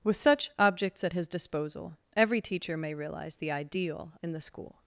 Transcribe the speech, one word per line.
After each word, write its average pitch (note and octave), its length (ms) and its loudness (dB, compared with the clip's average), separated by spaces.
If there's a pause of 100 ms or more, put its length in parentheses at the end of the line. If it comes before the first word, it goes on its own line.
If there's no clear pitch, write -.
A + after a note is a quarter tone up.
With G#3 140 4
such D4 400 6
objects G3 460 2
at E3+ 100 0
his F3 140 -2
disposal, D#3 680 -6 (180)
every A3 260 4
teacher F3 340 -4
may D#3 200 -6
realize D3+ 400 -8
the D#3 160 -4
ideal D#3 680 -4
in E3+ 120 -4
the D#3+ 80 -6
school. - 340 -12 (120)